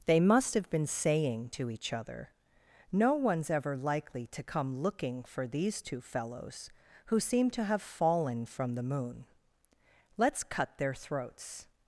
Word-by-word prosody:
They 165 0 +7
must 220 +9 +7
have 200 -6 +1
been 155 -2 +1
saying 135 -7 +1
to 130 -2 -4
each 110 0 -5
other: 115 -1 -7 0.6
"'No 235 +9 +5
one's 185 - +1
ever 145 -2 0
likely 145 -3 -3
to - - -9
come 135 -4 -3
looking 135 -11 -2
for 130 +1 -5
these 180 - -1
two 135 -4 -7
fellows, 120 0 -7 0.4
who 225 - +4
seem 250 +4 +3
to 235 -2 -2
have 210 -1 +1
fallen 160 -11 +1
from 120 +1 -4
the 125 - -4
moon. 125 -1 -4 0.9
Let's - - +3
cut - - -3
their 135 -1 0
throats.' 135 -1 -8
145 Hz, 155 wpm, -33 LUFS, 125-185 Hz, 0.9 s, They